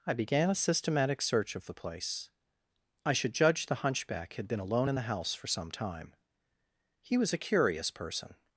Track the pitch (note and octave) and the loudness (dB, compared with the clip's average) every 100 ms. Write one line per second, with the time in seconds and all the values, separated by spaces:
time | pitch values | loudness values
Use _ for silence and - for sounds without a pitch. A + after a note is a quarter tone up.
0 | - A#2+ A2 C#3+ F3+ G3 - D#3+ - D3+ | 0 0 2 4 4 2 2 2 2 2
1 | C3+ C#3 - A#2 G2+ F#2+ - F2 F2+ E2 | 2 0 2 2 0 -8 -10 -10 -8 -6
2 | - - - _ _ _ _ _ _ _ | -6 -8 -10 _ _ _ _ _ _ _
3 | D3+ B2+ A#2 - D#3+ D#3+ - C3+ C#3 C3+ | 0 0 0 4 4 4 -2 -2 0 -2
4 | - F2+ E2+ - G2+ G#2+ F#2+ A#2 C3+ C3+ | -4 -6 -6 -10 -4 -4 0 2 2 0
5 | A#2 G2+ E2 - - - E2 - G#2 E2 | -2 -4 -4 -6 -6 -6 -6 -6 -6 -6
6 | D#2+ _ _ _ _ _ _ _ _ _ | -12 _ _ _ _ _ _ _ _ _
7 | - B3 A3 E3+ - G3 A#2 D#2 - - | -2 0 0 -2 2 4 4 2 -6 -6
8 | E2 - - - _ | -6 -6 -10 -20 _